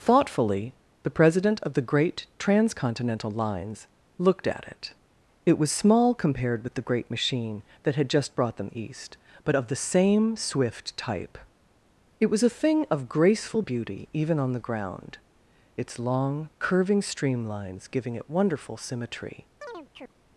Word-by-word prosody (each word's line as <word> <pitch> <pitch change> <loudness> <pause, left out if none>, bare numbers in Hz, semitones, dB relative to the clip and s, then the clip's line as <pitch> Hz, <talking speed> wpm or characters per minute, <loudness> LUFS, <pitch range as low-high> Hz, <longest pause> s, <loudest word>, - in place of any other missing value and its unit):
Thoughtfully 125 - +3 0.3
the 160 - -2
president 185 +8 +5
of 155 -3 -6
the 145 -5 0
great 150 +6 +1
Transcontinental 125 - +1
Lines 105 -1 -5 0.3
looked 185 0 +2
at - - -3
it. - - -12 0.5
It 165 -3 +5
was 150 -2 +2
small 235 +3 +6
compared 125 - -1
with 125 - -8
the 130 - -7
great 120 -2 -2
machine 115 -3 -2 0.2
that 155 -2 0
had 145 -4 +1
just 145 -2 +1
brought 120 -4 -1
them 100 0 -8
east, 110 -4 -11 0.3
but 150 - +2
of 135 -4 +1
the 140 - -3
same 205 - +3
swift 135 - -2
type. - - -6 0.8
It 220 - +6
was 215 +2 +1
a 240 - +4
thing 310 0 +3
of 135 -6 -2
graceful 210 +7 +3
beauty 120 - -5
even 155 +1 0
on 130 -2 0
the 125 - -3
ground, 105 -6 -7 0.6
its - - -7
long 135 +5 -2
curving 190 +2 +3
streamlines 110 - -4
giving 130 -2 -4
it 115 - -11
wonderful 165 - -1
symmetry. 120 0 -9
140 Hz, 145 wpm, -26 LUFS, 120-185 Hz, 0.8 s, small